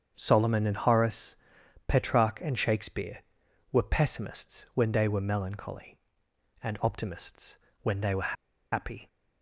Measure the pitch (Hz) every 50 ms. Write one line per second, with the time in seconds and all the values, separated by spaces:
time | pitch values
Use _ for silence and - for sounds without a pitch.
0 | _ _ _ - - - 120 107 110 117 113 107 107 107 98 - - 123 117 113
1 | 113 113 - - - - - _ _ _ _ - - _ _ - _ - - 131
2 | - - - 123 113 110 - - - 160 131 - - 120 110 104 - - _ -
3 | 95 92 - - _ _ _ _ _ _ _ _ _ _ - 127 - - - -
4 | 156 131 - - 110 - - - - - - - - _ _ 131 117 110 107 110
5 | 107 107 104 101 98 101 104 101 95 92 101 - - - 50 - - - - _
6 | _ _ _ _ _ _ _ _ _ _ _ _ - 117 104 - - 113 - -
7 | 113 98 85 - - - _ - - - - _ _ _ _ _ _ 117 101 98
8 | 104 101 95 95 92 - - _ _ _ _ _ _ _ - 117 - - 113 -
9 | - _ _ _ _ _ _ _